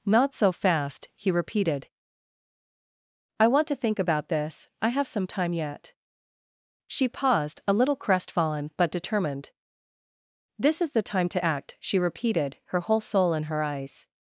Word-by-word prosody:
"Not 240 +7 +4
so 200 -7 +4
fast," 160 -7 0
he 195 -1 0
repeated. 175 - -1 1.5
"I 220 - +8
want 295 +5 +3
to 290 - 0
think 225 -5 -1
about 165 -6 0
this. 155 -2 -3
I 225 - +2
have 275 +2 0
some 200 -4 -2
time 180 -2 -2
yet." 155 -4 -6 0.9
She 265 -3 +1
paused, 235 - 0
a 200 - +4
little 255 +6 +3
crestfallen 160 - 0
but 175 -3 +2
determined. 175 -6 -2 1.1
"This 310 +4 +3
is 335 -4 0
the 225 - +2
time 185 -3 0
to 180 -1 -1
act," 155 -5 -2
she 195 - +1
repeated, 175 - -1
her 180 -1 -1
whole 220 +3 +2
soul 190 -6 +2
in 155 -1 -2
her 155 0 -2
eyes. 140 -2 -6
185 Hz, 155 wpm, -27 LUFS, 155-220 Hz, 1.5 s, I